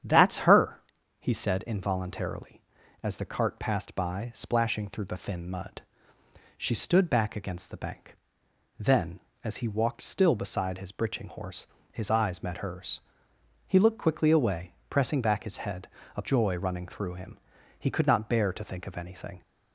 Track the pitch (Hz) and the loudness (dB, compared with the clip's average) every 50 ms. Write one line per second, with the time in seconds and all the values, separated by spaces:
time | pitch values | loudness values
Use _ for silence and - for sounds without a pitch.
0 | - 110 156 151 180 196 - - - 170 196 190 - - - - _ _ _ _ | 0 6 6 8 8 6 4 2 6 8 8 8 8 2 -4 -20 _ _ _ _
1 | _ _ _ _ - 127 113 - - 107 95 95 - - 113 98 95 101 95 92 | _ _ _ _ -2 -2 0 0 2 2 0 0 0 -2 -4 -2 0 0 0 0
2 | 92 92 - - 95 90 92 90 - - - - _ _ _ _ - - _ _ | -2 -4 -4 -4 -4 -4 -4 -6 -10 -14 -20 -20 _ _ _ _ -20 -20 _ _
3 | - 107 - - 101 _ - - 117 107 - - - 113 107 101 - - - - | -4 -4 -2 -2 -4 _ 0 0 0 0 0 -2 -2 0 0 -2 -2 -4 -4 -2
4 | 90 87 90 98 110 120 - - - - 120 117 117 113 - 110 104 95 - - | -2 -2 -2 -4 -6 -6 -8 -8 -4 0 2 2 2 2 0 -4 -4 -6 -4 -6
5 | 101 - 92 92 - - 95 87 85 90 92 90 - - - - - _ _ _ | -4 -4 -6 -6 -4 -6 -4 -4 -4 -4 -6 -6 -6 -8 -14 -18 -20 _ _ _
6 | _ _ _ _ _ _ _ - _ - _ _ - - 123 - - - 170 185 | _ _ _ _ _ _ _ -20 _ -20 _ _ -4 -2 -2 -2 0 4 4 4
7 | 190 156 131 117 110 104 - 107 - 101 90 92 - - - 87 - 87 - - | 4 4 2 2 2 0 -4 -8 -6 -6 -6 -6 -6 -8 -8 -8 -8 -8 -8 -10
8 | _ - - _ _ _ _ _ _ _ _ _ _ _ _ - 104 135 135 117 | _ -20 -20 _ _ _ _ _ _ _ _ _ _ _ _ -4 2 2 2 2
9 | 82 82 87 - _ _ _ _ - 113 - - 123 113 98 107 113 120 - - | 2 -4 -10 -14 _ _ _ _ -6 -4 -4 -2 -2 -2 0 0 0 0 -2 -4
10 | - - - - 190 175 127 101 107 - - 104 95 92 92 90 98 95 - - | -8 -8 0 2 4 4 4 2 -2 -2 -2 -2 -2 -2 -4 -6 -8 -12 -4 -4
11 | 113 110 - - 101 95 - - - 95 - - - _ _ _ _ _ _ - | -4 -4 -4 -8 -10 -12 -10 -10 -10 -8 -8 -10 -12 _ _ _ _ _ _ -6
12 | 110 - 110 113 110 95 90 - - 92 85 - - 95 87 90 - - - - | 0 2 2 2 2 0 -2 -4 -4 -6 -4 -4 -6 -6 -6 -8 -8 -8 -8 -8
13 | _ _ _ _ _ _ _ _ _ _ _ _ _ _ - 185 196 220 220 - | _ _ _ _ _ _ _ _ _ _ _ _ _ _ 4 6 6 6 2 4
14 | - 165 156 - - 151 160 156 127 104 90 80 87 - _ _ _ _ - 143 | 0 0 2 4 2 4 4 4 4 2 0 -2 -6 -12 _ _ _ _ 2 2
15 | 127 - 151 139 113 110 104 - - 104 - - - 107 95 92 - - _ - | 2 2 0 0 2 2 0 0 -2 -8 -8 -6 -6 -6 -6 -8 -12 -16 _ -20
16 | - - - - - - 139 123 113 98 92 87 95 92 90 90 90 - - - | -20 -8 -8 -8 -2 0 2 2 4 2 0 0 0 -2 -2 -2 -6 -10 -8 -6
17 | 104 90 90 92 92 - - - _ _ _ - - - - _ - - - - | -6 -6 -6 -8 -10 -12 -14 -18 _ _ _ -20 -20 -20 -20 _ -4 -2 0 2
18 | - 131 120 104 110 - 120 113 107 95 90 - - - 92 90 - 98 90 87 | 2 4 2 2 2 0 0 2 2 0 -2 -4 -8 -8 -8 -8 -8 -8 -8 -8
19 | 85 87 92 - - 92 90 85 _ _ _ _ _ _ | -10 -10 -12 -12 -12 -12 -12 -14 _ _ _ _ _ _